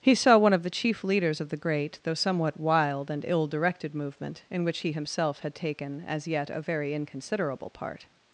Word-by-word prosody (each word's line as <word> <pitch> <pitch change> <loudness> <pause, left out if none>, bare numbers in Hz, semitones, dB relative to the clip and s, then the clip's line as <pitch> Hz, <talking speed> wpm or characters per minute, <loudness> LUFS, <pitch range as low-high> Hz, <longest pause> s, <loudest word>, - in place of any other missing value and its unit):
He 260 -1 +8
saw 230 0 +9
one 210 -1 +7
of 180 -3 +3
the 180 - -4
chief 220 +3 0
leaders 190 -5 +2
of 155 -2 -6
the 155 - -5
great, 150 -1 -2
though 165 0 -2
somewhat 165 -2 0
wild 155 -3 +2
and 145 0 -5
ill 170 -3 +2
directed 155 +1 -1
movement, 145 -2 -8
in 180 -4 -2
which 170 -1 -1
he 170 -4 -2
himself 150 -1 -2
had 150 -1 -7
taken, 145 -1 -6
as 155 0 -4
yet, 150 -3 -2
a 155 - -5
very 150 -3 -2
inconsiderable 150 +1 -4
part. - - -10
155 Hz, 210 wpm, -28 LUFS, 150-175 Hz, -, saw